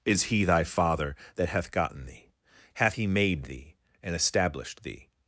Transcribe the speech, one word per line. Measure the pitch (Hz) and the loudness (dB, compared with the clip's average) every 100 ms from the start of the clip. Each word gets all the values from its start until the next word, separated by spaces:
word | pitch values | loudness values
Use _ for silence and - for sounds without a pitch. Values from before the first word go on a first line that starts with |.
Is | - 101 | 2 2
He | - 110 | 2 2
thy | 90 85 | 4 4
father | 82 - 85 82 73 71 - | 2 2 2 2 -2 -6 -12
that | - 87 | -4 -2
hath | 98 - | -2 -2
gotten | 92 82 - | -2 -2 -4
thee? | 64 - - _ _ - - | -14 -16 -20 _ _ -20 -20
Hath | - 113 | -2 -2
He | 120 104 | 0 0
made | 98 101 82 | 2 2 0
thee, | 64 65 71 _ _ _ | -6 -12 -16 _ _ _
and | - | -6
established | 85 - 101 90 69 - - | -2 0 2 0 -2 -12 -12
thee? | 65 50 - _ | -14 -14 -20 _